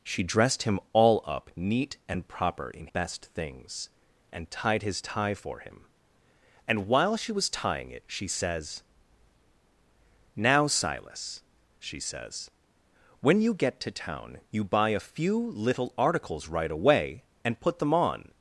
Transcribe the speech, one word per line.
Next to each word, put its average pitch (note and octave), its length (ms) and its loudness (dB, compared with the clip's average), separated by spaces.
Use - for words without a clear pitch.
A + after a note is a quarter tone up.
She - 200 -4
dressed A2 400 4
him G2+ 160 2
all A2+ 320 8
up D2 300 -8
neat G#2 420 -4
and D#2+ 200 -4
proper E2+ 420 -4
in - 220 -14
best - 340 -6
things, - 640 -10
and E2+ 180 -8
tied A2 320 0
his G2+ 200 -4
tie G#2 320 -2
for C2 260 -10
him, - 260 -18
and G#2+ 180 0
while D#3 300 4
she - 160 -6
was G3+ 180 -2
tying C#2 420 -4
it B1 140 -14
she - 220 -8
says: E2 540 -4
"'Now, C#3 300 4
Silas,' - 760 -4
she - 180 -12
says, - 520 -10
'when E3+ 200 6
you A3+ 140 2
get C#3 260 0
to A2 120 -8
town B1+ 480 -10
you G#2+ 160 0
buy G#2+ 240 4
a G2+ 100 2
few G3 400 -2
little B2+ 560 0
articles A#2 540 0
right E2 220 0
away F2 520 2
and A#2 180 -2
put E3+ 180 0
them D3+ 160 2
on. G#2+ 360 0